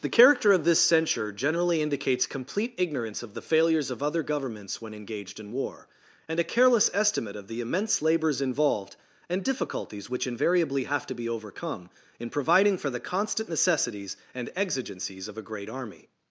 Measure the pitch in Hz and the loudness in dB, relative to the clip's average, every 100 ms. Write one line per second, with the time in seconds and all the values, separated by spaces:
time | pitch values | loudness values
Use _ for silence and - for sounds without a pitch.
0 | 139 - 254 285 214 185 156 160 - 160 | 4 8 8 8 4 4 4 2 4 4
1 | 156 123 107 101 135 170 175 165 151 143 | 2 -2 -4 -2 -2 0 0 2 0 0
2 | 143 127 - 135 127 202 240 - 180 143 | 0 0 -2 -4 -4 -4 -4 -2 -2 -2
3 | 113 104 113 110 - 160 165 160 135 113 | -4 -6 -8 -10 0 2 4 2 0 -2
4 | 147 160 139 143 135 107 98 - 113 107 | -2 -2 -2 -2 -2 -6 -8 -8 -8 -8
5 | 104 107 98 - 104 123 117 80 - _ | -6 -6 -6 -10 -6 -4 -4 -6 -20 _
6 | _ _ - 165 170 233 254 233 - 190 | _ _ -4 -2 0 4 6 6 2 2
7 | 214 - 110 101 98 113 117 170 214 - | 0 0 -4 -8 -6 -4 0 0 0 0
8 | 156 165 156 131 135 123 151 110 98 - | 2 2 2 0 -2 2 2 2 -4 -16
9 | _ _ _ 185 190 262 147 131 98 104 | _ _ _ -2 0 -2 -2 -2 -4 -8
10 | 101 123 127 117 156 180 151 139 127 143 | -4 -4 -2 0 2 4 2 0 0 -2
11 | - 117 117 117 104 - 170 107 87 _ | -2 -4 -2 -4 -6 -6 -6 -6 -10 _
12 | _ _ 120 147 135 180 202 190 190 - | _ _ -4 -2 4 4 4 2 -2 -4
13 | - 185 214 - 220 160 - 165 - 104 | -2 -2 -2 -4 -2 0 2 2 -2 -4
14 | 98 - _ 127 120 180 202 135 107 92 | -8 -10 _ -8 -6 -4 -2 -2 -4 -8
15 | - 95 95 104 101 107 101 127 120 85 | -8 -8 -8 -10 -8 -8 -6 -6 -8 -10
16 | - _ _ | -18 _ _